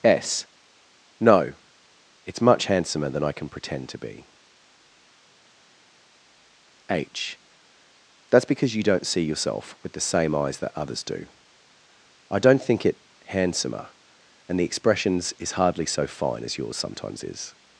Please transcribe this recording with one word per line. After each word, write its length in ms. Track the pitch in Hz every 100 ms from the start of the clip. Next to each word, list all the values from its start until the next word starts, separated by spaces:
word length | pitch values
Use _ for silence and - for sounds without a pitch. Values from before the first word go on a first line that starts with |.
S. 440 | 117 87 - - - _ _ _ _ _ _ _
No: 340 | 113 98 64 - _ _ _ _ _ _
it's 160 | - -
much 240 | 117 -
handsomer 440 | - 95 82 78 73
than 140 | 69
I 80 | 73
can 180 | 71 71
pretend 400 | - - 73 64
to 80 | -
be. 280 | 58 50 57 _ _ _ _ _ _ _ _ _ _ _ _ _ _ _ _ _ _ _ _ _ _ _ _ _ -
H. 480 | 87 65 - - - _ _ _ _ _ _ _ _ _
That's 160 | 120 -
because 280 | 139 135
you 80 | 110
don't 240 | 104 92 -
see 160 | 90
yourself 540 | 80 78 - 52 - -
with 100 | 82
the 80 | -
same 340 | - 90 80
eyes 240 | 76 71 69
that 140 | - -
others 280 | 76 -
do. 220 | - 50 - _ _ _ _ _ _ _ _ _ _
I 100 | 98
don't 220 | 123 135
think 240 | - 110 98
it 120 | - _ _ -
handsomer, 640 | 95 90 82 64 53 - _ _ _ _ _ -
and 100 | 90
the 60 |
expressions 720 | 87 - 113 101 101 90 87 -
is 140 | 87
hardly 340 | - 90 85 80
so 200 | - 71
fine 380 | - 67 57
as 140 | 58 -
yours 180 | 57 -
sometimes 480 | - 50 50 -
is. 300 | 50 50 - - _